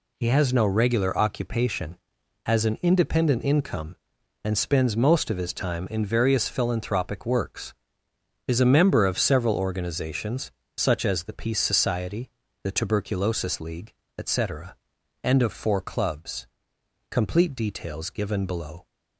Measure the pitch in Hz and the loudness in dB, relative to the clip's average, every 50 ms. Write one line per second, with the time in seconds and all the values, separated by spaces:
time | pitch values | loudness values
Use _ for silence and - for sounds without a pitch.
0 | _ _ _ _ 117 117 127 143 151 127 127 123 110 101 95 107 120 127 120 107 | _ _ _ _ 0 2 4 4 4 4 4 4 4 4 4 4 2 2 2 2
1 | 95 92 - - 107 107 - - 95 - - 117 123 120 - - 85 80 87 _ | 0 0 2 0 0 0 0 -6 -8 -4 -2 -2 -2 -2 -2 -4 -6 -8 -10 _
2 | _ _ _ _ _ _ _ _ _ - 113 110 107 110 110 - - 175 185 180 | _ _ _ _ _ _ _ _ _ 0 0 2 2 0 0 2 2 2 4 4
3 | 165 - - 165 165 156 131 - - 139 143 151 143 - - 82 78 80 92 _ | 2 2 2 2 2 2 0 0 2 2 2 2 0 -2 -6 -6 -6 -8 -10 _
4 | _ _ _ _ _ _ _ _ - 107 107 - - - 139 131 131 120 101 113 | _ _ _ _ _ _ _ _ -4 -2 -2 -2 0 2 2 2 2 2 2 2
5 | 123 143 170 - - - 101 90 90 87 - - - 90 85 82 92 - - 110 | 4 4 4 2 2 -2 -2 -2 -2 -6 -6 -6 -4 -4 -2 -4 -4 -4 -2 -2
6 | 107 95 113 113 123 135 135 139 - - - - 123 120 120 113 - - 110 92 | -2 0 2 2 4 4 2 2 0 -2 -2 -2 0 0 0 -2 -2 -2 -2 -2
7 | 90 - 101 - - 113 123 123 85 - _ - - - - _ _ _ _ _ | -2 -2 -6 -6 -2 -2 0 0 -2 -4 _ -14 -14 -14 -16 _ _ _ _ _
8 | _ _ _ _ _ _ _ _ _ - 123 117 127 123 135 151 185 196 156 120 | _ _ _ _ _ _ _ _ _ -2 2 4 4 6 6 6 6 6 4 4
9 | 98 95 95 - - - 139 127 117 117 104 101 95 95 90 95 90 87 85 80 | 4 4 2 0 0 2 2 2 2 2 0 0 -2 -2 -2 -2 -4 -4 -4 -4
10 | 82 80 78 - - 107 117 135 - - _ _ _ _ _ - - 135 120 - | -6 -6 -6 -6 -4 -4 -4 -4 -6 -10 _ _ _ _ _ -2 0 0 0 2
11 | - 107 95 85 - - - - - - 110 - - - - - - 101 90 90 | 2 -2 -2 -2 -4 -8 -10 -6 -4 -4 -2 -2 -2 0 0 0 0 0 -2 -2
12 | 90 90 98 113 127 _ _ _ _ _ _ _ _ 95 - - 110 95 107 104 | -4 -6 -6 -8 -8 _ _ _ _ _ _ _ _ -4 -2 -2 0 0 0 -2
13 | - - 104 90 98 110 110 - - 90 - - 80 82 82 87 104 - _ _ | 0 -2 -2 0 0 0 0 -2 -4 -4 -6 -6 -6 -8 -8 -8 -10 -12 _ _
14 | _ _ _ - - - - 127 113 95 85 76 80 90 - _ _ _ _ _ | _ _ _ -10 -6 -4 -2 -2 -2 -2 -4 -10 -10 -14 -16 _ _ _ _ _
15 | _ _ _ _ - 123 135 135 123 110 - - - 110 104 95 - - - - | _ _ _ _ 0 2 4 4 4 2 0 -2 0 0 0 0 -2 -4 -2 0
16 | 104 87 78 76 - - - - - _ _ _ _ _ _ _ _ _ _ _ | 0 0 -2 -6 -10 -12 -12 -12 -12 _ _ _ _ _ _ _ _ _ _ _
17 | _ _ - 127 110 - - 160 185 156 131 - 113 104 - - - 85 76 78 | _ _ 0 0 0 4 4 2 2 2 0 -2 -4 -4 -4 -6 -10 -8 -8 -6
18 | 80 - _ - 104 98 104 98 98 87 87 85 78 73 78 82 _ _ _ _ | -8 -8 _ -6 -4 -2 0 -2 0 -2 -2 -4 -4 -8 -10 -12 _ _ _ _
19 | _ _ _ | _ _ _